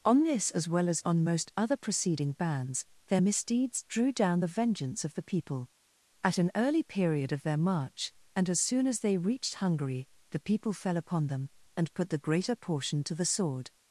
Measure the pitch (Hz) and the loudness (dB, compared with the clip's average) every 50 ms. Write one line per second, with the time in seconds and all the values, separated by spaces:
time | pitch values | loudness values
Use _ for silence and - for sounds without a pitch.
0 | _ 214 240 277 320 320 294 214 - - - 180 156 165 165 175 175 175 170 - | _ 6 6 6 6 4 2 0 0 0 0 -2 -2 2 2 2 2 2 0 0
1 | - 175 170 170 160 165 170 160 - - _ - 214 226 277 - - 220 190 - | 0 2 2 4 4 2 2 0 -2 -4 _ -2 0 0 0 -2 -2 -4 -2 0
2 | - 185 165 147 147 143 143 - 175 165 151 135 127 131 131 - - _ - - | 0 0 0 0 0 -2 -2 -2 -2 -2 -2 -2 -4 -4 -6 -8 -8 _ -20 -20
3 | _ - 196 185 185 202 202 - - - 233 240 262 247 - - - _ - 226 | _ 0 2 4 4 4 2 0 -2 -2 0 0 0 -2 -4 -8 -8 _ -2 0
4 | 240 269 254 - 208 180 175 175 180 170 170 226 233 233 202 - 139 131 131 - | 0 0 2 2 2 4 4 2 0 0 0 0 0 0 0 0 -4 -6 -4 -6
5 | - 156 - - 165 - - 170 - - 139 127 123 - _ _ _ _ _ _ | -6 -6 -6 -8 -6 -2 -4 -4 -2 -2 -6 -6 -6 -10 _ _ _ _ _ _
6 | _ _ _ _ - 190 170 - 175 180 - 202 233 269 302 330 - - - 202 | _ _ _ _ 0 0 2 2 2 2 2 0 0 2 2 0 -2 -2 -2 0
7 | 185 165 156 147 135 131 151 139 - 160 151 147 165 190 190 160 135 - _ - | 2 2 2 0 0 -2 -4 -2 -2 -2 0 2 2 2 0 0 -2 -4 _ -10
8 | - - _ - - - _ 190 185 185 175 - - - 247 254 262 262 240 - | -12 -12 _ -18 -20 -6 _ 0 0 0 0 0 0 0 0 2 2 0 0 0
9 | - 208 196 180 170 196 247 - - - - - 196 180 165 143 143 135 127 127 | 0 0 0 2 0 0 -2 -2 -4 -8 -4 -2 0 0 2 0 0 -2 -4 -6
10 | 131 - - - _ _ - 156 _ - 208 208 - 226 185 - - 190 175 170 | -8 -10 -18 -20 _ _ -8 -8 _ 0 -2 0 0 -4 -6 -2 -4 -2 -2 -2
11 | 160 - 175 165 151 139 139 135 135 139 - - - - _ - 165 151 _ - | -2 -2 -2 0 0 0 -2 -4 -6 -8 -10 -20 -20 -10 _ -2 -2 -2 _ -4
12 | 180 185 165 147 - 156 156 175 185 - 240 _ - - 165 139 131 - - 147 | -2 -2 -2 -4 0 0 0 0 0 -2 -4 _ -4 -4 -4 -2 -2 -2 -2 -2
13 | 139 - 165 156 180 - - - 190 151 131 127 123 - _ _ _ _ | -2 -4 -4 -2 -2 -2 0 0 0 -2 -2 -4 -8 -12 _ _ _ _